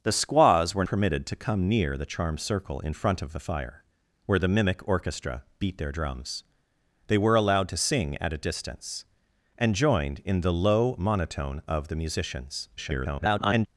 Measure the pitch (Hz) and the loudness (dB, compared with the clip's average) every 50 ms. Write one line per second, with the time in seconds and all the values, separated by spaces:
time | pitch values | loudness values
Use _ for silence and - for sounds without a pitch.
0 | _ 110 101 - - - - 151 156 123 87 82 85 85 - 98 92 - - 98 | _ 0 -2 -2 -2 2 6 8 8 8 8 6 2 0 0 -2 -2 0 2 2
1 | 104 92 76 69 71 - - - - - 107 98 90 92 113 113 87 71 69 69 | 2 2 0 -2 -4 -6 -10 -8 -4 -2 0 0 2 2 2 2 2 0 -2 -4
2 | 76 - - - 87 80 80 76 - - 110 95 - - 71 65 - 78 78 - | -6 -6 -4 -4 -2 -4 -4 -4 -4 -4 -4 -4 -4 -6 -8 -6 -4 -6 -6 -2
3 | - 107 95 - - 69 78 76 - - 85 73 64 60 - - _ _ _ _ | -2 -2 -2 -2 -4 -8 -10 -10 -6 -6 -6 -4 -6 -8 -12 -18 _ _ _ _
4 | _ _ _ _ _ - 101 92 87 90 98 110 104 92 92 - - - 95 87 | _ _ _ _ _ 0 2 2 4 4 4 4 4 2 0 -2 0 0 0 0
5 | - 90 - - - 71 62 62 - _ _ _ 101 95 87 - 80 71 71 82 | 0 -4 -8 -6 -8 -8 -8 -8 -12 _ _ _ -4 -4 -4 -4 -6 -6 -4 -4
6 | 78 71 65 64 67 - - - _ _ _ _ _ _ _ _ _ _ _ _ | -4 -4 -6 -8 -10 -12 -12 -12 _ _ _ _ _ _ _ _ _ _ _ _
7 | _ - 110 101 101 110 113 113 107 101 98 98 95 - 98 90 - - 156 131 | _ 2 2 4 4 6 4 4 4 4 2 2 2 0 -4 -4 -2 0 0 0
8 | 87 71 71 - - 85 78 76 - 87 - - - 69 - - - - - - | 0 -2 -4 -4 -4 -4 -4 -4 -4 -6 -6 -6 -10 -12 -14 -12 -12 -12 -12 -14
9 | - _ _ _ _ _ _ _ _ _ _ - 117 113 104 95 139 156 123 82 | -14 _ _ _ _ _ _ _ _ _ _ 0 0 0 2 4 4 4 4 2
10 | 73 69 71 - - - 95 90 85 92 87 85 92 104 107 113 120 127 127 - | 0 -2 -6 -6 -2 0 0 2 2 2 2 4 4 4 4 4 2 0 -2 -2
11 | 90 107 107 95 82 73 - - 73 69 67 78 - - 80 78 73 78 80 80 | -2 0 0 0 -2 -4 -4 -6 -6 -6 -6 -8 -6 -4 -4 -4 -2 -4 -4 -4
12 | 80 80 - 95 85 - - 65 64 69 - - - _ _ - - - 71 65 | -4 -2 -4 -4 -4 -4 -8 -10 -10 -10 -10 -12 -12 _ _ -14 -6 -4 -4 -2
13 | 65 - 71 69 - 107 104 104 - 101 98 117 107 _ _ | -2 -4 -4 -2 0 0 0 0 0 2 2 2 0 _ _